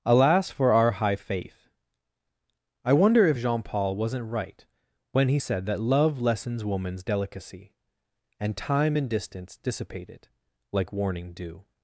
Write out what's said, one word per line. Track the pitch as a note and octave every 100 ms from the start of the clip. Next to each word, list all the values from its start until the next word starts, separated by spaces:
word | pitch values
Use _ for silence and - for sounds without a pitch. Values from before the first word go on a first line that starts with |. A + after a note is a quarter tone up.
Alas | - B2 C3+ F3+ F#3
for | - C3
our | A2+ A#2
high | G#2 G#2+
faith | G2+ - G2 - _ _ _ _ _ _ _ _ _ _ _ _ _
I | B2
wonder | C#3+ G3+ A#3 F3+
if |
Jean | C3 A#2+ A#2
Paul | - G#2 G2 G2
wasn't | A2 B2+ A2+
right | A2+ F#2 _ _ _ _ _ _
when | C3 C3
he | C#3+
said | - G2 G2
that | G2
love | A2+ C3+ D#3 C#3
lessens | A#2+ A2+ B2+ A#2+
woman's | G#2 G2 F#2 F#2
delicacy, | - G2+ G2 F#2+ - F#2+ G2+ _ _ _ _ _ _ _
and | G#2+ G#2
time | - C#3+ D#3 D3+
and | C3
distance | A2 - F#2 F2+ -
dissipate | C3 - A2 F#2+ F2
it | F#2 _ _ _ _ _
like | G2+ F#2
warning | G2+ G2+ F2 F2
dew?" | E2+ F2 F2 _ _